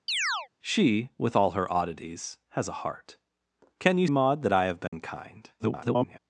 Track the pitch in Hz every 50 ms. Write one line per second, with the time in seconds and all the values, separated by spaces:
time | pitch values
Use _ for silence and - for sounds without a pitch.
0 | _ - 988 1017 - - 494 381 302 - _ _ - - - 233 196 127 104 107
1 | 123 - _ - 127 117 - 107 101 92 82 101 90 - 87 87 87 87 80 -
2 | - 82 85 85 - - - _ _ _ - - 101 90 85 - - 76 - -
3 | _ - - _ _ _ _ _ _ _ _ _ _ _ _ _ - 185 185 180
4 | 185 156 143 139 131 131 147 156 139 101 98 95 92 92 87 87 - 90 - 82
5 | - - - - - - - - - - _ _ - - - - - 120 123 123
6 | 127 - - - _